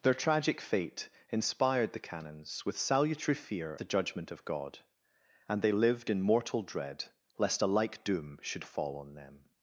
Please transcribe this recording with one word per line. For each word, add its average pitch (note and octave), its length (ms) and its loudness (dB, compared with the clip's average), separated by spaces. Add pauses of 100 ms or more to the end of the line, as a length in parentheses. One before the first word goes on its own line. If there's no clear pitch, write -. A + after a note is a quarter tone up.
Their B2+ 140 6
tragic D#3 440 2
fate - 500 -2 (200)
inspired A#2+ 640 2
the - 60 -6
Canons D#2 640 -10
with G2 100 0
salutary D3 600 2
fear D#2+ 440 -4
the - 100 -8
judgment F2+ 420 -2
of E2 140 -12
God, C#2+ 360 -6 (680)
and G#2 140 2
they G#2+ 100 6
lived A#2 380 4
in F#2+ 100 2
mortal A2+ 400 2
dread C#2+ 440 -6 (340)
lest G#2 240 2
a G2+ 40 4
like G#2+ 380 0
doom D2+ 380 -2
should - 220 -8
fall C#2+ 320 -4
on C#2+ 180 -12
them. C#2+ 340 -18 (140)